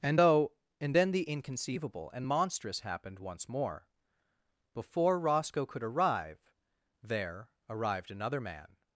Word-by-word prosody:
And 145 +4 +3
though, 155 -4 +8 0.3
And 145 0 -2
then 180 +2 +7
the 185 -1 +2
inconceivable 140 -4 -5
and 125 +1 -6
monstrous 155 +6 0
happened 95 0 -8
once 95 -2 -9
more. - - -4 0.9
Before 180 +1 +2
Roscoe 155 -3 +1
could - - -9
arrive 110 - +1 0.6
there 110 -1 -5 0.2
arrived 105 -5 -3
another 110 +8 -3
man. 85 -10 -11
135 Hz, 125 wpm, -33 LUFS, 105-155 Hz, 0.9 s, though